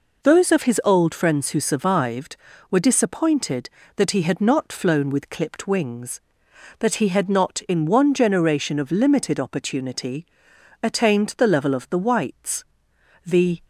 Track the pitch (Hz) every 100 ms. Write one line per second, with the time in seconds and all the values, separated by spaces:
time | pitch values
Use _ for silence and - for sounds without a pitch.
0 | _ _ 277 339 359 320 - 208 - 185
1 | 165 - 170 147 - 156 - 135 185 185
2 | 123 120 143 - - - _ 185 254 -
3 | 220 - 320 294 - 127 - _ - -
4 | 196 202 160 185 208 302 - - 185 151
5 | 139 139 - - - - - 196 135 120
6 | 123 - _ _ _ - - - 220 -
7 | 214 190 190 196 180 - - 170 156 226
8 | 285 269 226 190 165 147 - 147 135 185
9 | 277 285 - 143 131 143 - 139 131 123
10 | 127 139 - _ _ _ _ _ 226 -
11 | 226 208 208 - 233 151 139 131 - 180
12 | 208 240 131 _ - - _ _ _ _
13 | _ _ 175 180 180 170